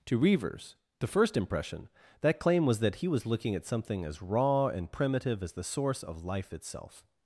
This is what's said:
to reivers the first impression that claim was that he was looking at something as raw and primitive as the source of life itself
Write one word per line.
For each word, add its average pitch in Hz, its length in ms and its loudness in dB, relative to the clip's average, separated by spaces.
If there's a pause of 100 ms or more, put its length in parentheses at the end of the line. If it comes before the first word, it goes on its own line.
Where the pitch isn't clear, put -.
to 123 120 2
reivers 139 580 2 (240)
the - 80 -2
first 214 280 2
impression 87 540 -2 (320)
that 156 180 2
claim 170 260 4
was 117 140 4
that 107 160 2
he - 120 -4
was 147 180 0
looking 113 300 0
at 85 100 -4
something 107 400 -4
as 76 160 -8
raw 135 460 2
and 87 240 -4
primitive 131 500 0
as 90 120 -6
the 92 100 -8
source 139 400 -2
of 82 200 -10
life 92 300 -4
itself - 520 -14 (200)